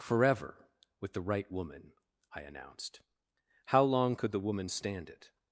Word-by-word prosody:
"Forever, 120 +1 +2 0.3
with - - -9
the - - -4
right 100 +1 -3
woman," 90 -5 -9 0.4
I 75 - -11
announced. 70 -1 -11 0.7
"How 135 +1 +7
long 130 -2 +4
could 115 -2 -2
the 100 - -1
woman 100 -2 -3
stand 95 -3 -3
it?"... - - -21
100 Hz, 150 wpm, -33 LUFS, 90-120 Hz, 0.7 s, How